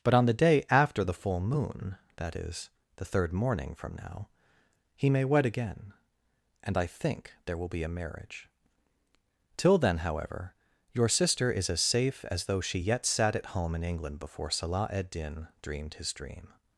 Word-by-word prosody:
But 120 - +4
on 125 0 +8
the 120 - +5
day 150 +3 +6
after 130 -5 +5
the 90 -1 -2
full 95 0 -3
moon, 105 -3 -3 0.2
that 85 +1 -7
is, 85 -1 -8 0.3
the - - -9
third 90 -3 -1
morning 115 +3 -2
from - - -11
now, 95 +5 -12 0.7
he 140 - +2
may 135 -1 +4
wed 145 +1 +5
again, 110 -3 -5 0.7
and 95 - -3
I 90 -1 +1
think - - -5
there 90 -1 -5
will 90 +1 -5
be 85 -1 -5
a 80 - -5
marriage. 85 -2 -10 1.1
Till 185 +4 +7
then, 90 - +2
however, 90 +2 -6 0.4
your 120 -2 +3
sister 140 - +4
is 95 -5 -1
as 85 -2 +1
safe 130 +8 +2
as 95 -1 -3
though 95 -2 -1
she 95 - -2
yet 110 +7 -1
sat 110 -2 +3
at - - -4
home 85 -5 -4
in 85 - -5
England 80 -4 -6
before - - -9
Salah 95 +6 -1
ed 95 -2 -5
din 80 -1 -9
dreamed 75 +2 -9
his - - -4
dream." - - -15
95 Hz, 180 wpm, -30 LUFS, 85-120 Hz, 1.1 s, on